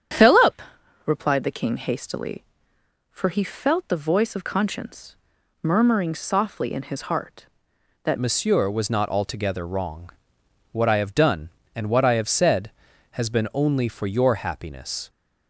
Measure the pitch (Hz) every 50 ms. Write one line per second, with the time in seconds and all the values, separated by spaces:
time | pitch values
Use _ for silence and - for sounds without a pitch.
0 | _ _ - - 220 233 320 453 - - - - - - - _ _ _ _ _
1 | _ - 151 - - 147 139 139 135 151 - - - 113 - 123 - - 127 -
2 | - - - - - - - - _ _ _ _ _ _ _ _ _ _ _ _
3 | _ _ _ - - 185 - 208 190 - - - - 269 320 370 - _ 185 156
4 | 147 156 170 202 226 - - 190 - - - 190 214 196 - - - - - -
5 | - - - _ _ _ _ _ _ _ _ _ - 160 170 214 240 240 233 208
6 | 180 165 160 - - - 202 190 220 202 - - 127 - - 135 139 - 135 135
7 | - - 170 - - - _ - - _ _ _ _ _ _ _ _ _ _ _
8 | _ 165 147 - 123 120 - - - 214 208 147 101 98 101 113 104 107 113 104
9 | 104 - - 101 101 - - 104 101 98 92 92 85 85 92 95 92 82 78 80
10 | 87 87 - _ _ _ _ _ _ _ _ _ _ _ - 110 113 113 107 104
11 | 104 98 - - 156 147 98 78 78 82 _ _ _ _ _ 123 107 104 110 127
12 | 131 127 117 113 107 - - - 180 165 123 95 98 107 _ _ _ _ _ _
13 | _ _ - - 117 110 113 117 110 107 - 135 147 151 143 135 123 113 - -
14 | 107 98 98 120 127 131 113 - - 95 82 - - 80 69 65 - - - -
15 | - - _ _ _ _ _ _ _